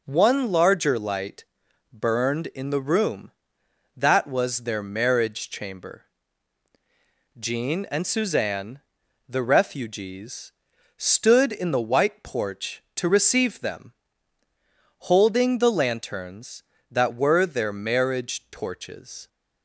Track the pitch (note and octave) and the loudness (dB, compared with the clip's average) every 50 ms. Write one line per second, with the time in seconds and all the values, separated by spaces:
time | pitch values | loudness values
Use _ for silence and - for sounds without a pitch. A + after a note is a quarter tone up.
0 | _ - C3+ D#3+ G3 A#3 C4 C#4 C4 A3 F3+ E3 E3+ F#3+ G3 E3 - D3+ B2+ A2+ | _ -2 4 4 6 6 4 2 0 0 2 4 6 4 4 4 2 0 0 0
1 | G#2 G#2 G2 F#2+ F#2+ G#2 - - - _ _ _ _ _ _ _ _ _ B2+ A2 | 0 -2 -4 -4 -4 -6 -10 -16 -20 _ _ _ _ _ _ _ _ _ -10 -2
2 | A#2 A#2 A2+ A#2+ B2 C3+ C#3+ D#3 E3 - _ C3+ C3+ C#3+ C#3+ C#3+ C3+ C3+ E3 G3+ | 0 0 2 2 2 0 0 -2 -4 -8 _ -8 -6 -2 -4 -4 0 0 0 0
3 | A3 D3+ G#2 G2 A2 - _ _ _ _ _ _ _ _ _ _ _ _ _ B2+ | 0 0 -4 -6 -12 -20 _ _ _ _ _ _ _ _ _ _ _ _ _ 0
4 | C#3 C#3+ F3 G3 - D3+ C3+ B2+ B2 B2+ B2 - A#2+ A#2+ A2 G#2+ G2+ G2 G2+ A2 | 2 4 4 4 2 0 -2 0 0 0 -2 -6 -4 -4 -4 -4 -4 -4 -4 0
5 | A#2+ B2+ B2+ A#2+ A2+ A2+ G#2+ - - - - - G#2+ G2 F#2+ F#2 F2+ F#2 - - | 2 2 4 2 2 0 -2 -10 -12 -12 -10 -10 -10 -10 -10 -12 -12 -14 -16 -16
6 | _ _ _ _ _ _ _ _ _ _ _ _ _ _ _ _ _ _ _ _ | _ _ _ _ _ _ _ _ _ _ _ _ _ _ _ _ _ _ _ _
7 | _ _ _ _ _ _ _ A#2+ G#2+ A#2 A#2+ A#2 A#2+ C3 D#3 F#3+ G3+ - - D#3 | _ _ _ _ _ _ _ -10 -6 -4 -4 -2 -2 -2 -2 -4 -4 -6 -6 -6
8 | F#3 - - A3 A3 F#3+ D#3+ C3 A2 G#2 G2+ G2 G2 G#2+ C3 C#3+ _ _ _ _ | -4 -2 -2 -2 -2 0 0 0 0 0 -4 -4 -6 -10 -14 -16 _ _ _ _
9 | _ _ _ _ _ - B2 C3 B2 A#2 C3+ E3+ G3 - - C#3+ A#2+ A2 G#2+ - | _ _ _ _ _ -6 -4 -2 2 4 4 4 4 2 -6 -8 -8 -8 -8 -10
10 | G2 F#2 F#2 F#2+ G#2 B2 - - - - _ _ _ _ _ _ _ _ _ _ | -10 -10 -10 -12 -14 -14 -14 -16 -16 -20 _ _ _ _ _ _ _ _ _ _
11 | - - - - - A3 A#3 B3+ C4+ B3 A3 - F3+ F3 C#3+ B2 A#2 A2 B2 C#3 | -2 0 0 2 4 6 6 6 4 2 -2 -4 -2 0 0 0 0 2 2 2
12 | F#3+ G#3 - _ - - - B2 G#2 G2 F#2+ _ - - - - _ _ _ - | 2 2 -2 _ -20 -6 -4 -2 -2 -2 -4 _ -10 -10 -10 -14 _ _ _ -4
13 | - E3+ F#3 G3+ - - - B3+ B3+ A#3 - - - G#2 E2+ - - A#2 _ _ | 0 2 2 4 4 2 2 2 0 0 -4 -6 -6 -6 -6 -8 -16 -20 _ _
14 | _ _ _ _ _ _ _ _ _ _ _ _ _ _ _ _ _ _ _ _ | _ _ _ _ _ _ _ _ _ _ _ _ _ _ _ _ _ _ _ _
15 | - - F3+ F#3+ G#3 A3+ G3 B3 B3 B3+ B3+ A3 A#3 A#3+ A3 E3+ C#3 B2 A#2 A#2 | 0 4 6 6 6 6 4 2 2 2 2 2 2 2 2 2 0 0 0 -4
16 | - - - F#2+ F#2 F2+ F#2 G#2 B2+ - - - _ _ _ _ _ _ A#2 B2 | -8 -10 -8 -8 -8 -10 -12 -16 -16 -18 -20 -20 _ _ _ _ _ _ 0 2
17 | B2 A2 A#2 A#2 C#3 C#3+ D#3+ F3+ F#3+ F3 C#3+ B2 A2 G#2+ G2+ G2+ G#2 A2 A#2+ B2+ | 2 2 2 0 2 4 4 4 2 0 0 -2 -2 -2 -4 -4 -4 0 0 0
18 | B2+ C3 C3 B2+ B2+ B2 - - _ _ - - A2 F#2+ F#2 _ - - F#2+ F#2 | 0 0 -2 -4 -6 -6 -10 -10 _ _ -12 -10 -8 -8 -8 _ -12 -16 -16 -16
19 | - - - - - _ _ _ _ _ _ _ | -16 -18 -18 -20 -20 _ _ _ _ _ _ _